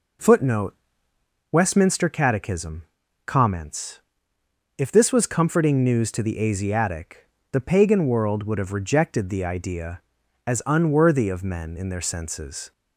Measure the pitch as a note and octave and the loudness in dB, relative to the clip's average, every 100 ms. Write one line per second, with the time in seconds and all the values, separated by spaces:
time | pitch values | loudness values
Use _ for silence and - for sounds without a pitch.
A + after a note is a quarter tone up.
0 | _ _ - - C3 A2 G2 _ _ _ | _ _ 4 4 4 -2 -4 _ _ _
1 | _ _ _ _ _ D#3 F3+ G3+ F#3+ - | _ _ _ _ _ 0 2 4 2 2
2 | E3+ - C#3 G#2+ - F2 E2 D#2+ - _ | -4 0 0 0 -4 -6 -6 -12 -16 _
3 | _ _ - C#3 A#2 F2 D2+ - - - | _ _ -4 2 2 0 -8 -12 -14 -16
4 | _ _ _ _ _ _ _ - C3+ G#3 | _ _ _ _ _ _ _ -6 4 4
5 | A#3+ B3 - - E3 F3 D#3 C#3 B2+ A#2 | 6 2 0 0 2 2 2 2 2 2
6 | A2+ - G#2+ - A2 F#2+ G2+ G#2+ G#2+ D#2+ | 0 -2 -4 -2 -2 -2 -2 0 -2 -4
7 | - - _ _ _ C3+ - F#3 G#3 G#3 | -12 -20 _ _ _ -6 0 4 4 4
8 | D3 A#2 G#2+ G#2+ G#2 G#2 F#2+ G2+ G2 C#3+ | 2 0 0 -2 -4 -4 -4 -6 0 0
9 | D#3+ B2 F#2 G2 F2+ F2+ F#2 F2 E2 F2 | 2 -2 -4 -4 -4 -6 -6 -8 -8 -12
10 | _ _ _ _ - B2 - D#3 E3 D3 | _ _ _ _ -6 -4 0 0 2 4
11 | E3 C3+ G2+ F2+ F#2+ E2+ D#2+ E2 F#2+ F2+ | 4 4 0 -2 -6 -6 -8 -8 -6 -6
12 | - F2 E2 - D2 - - _ _ | -6 -8 -8 -10 -12 -14 -16 _ _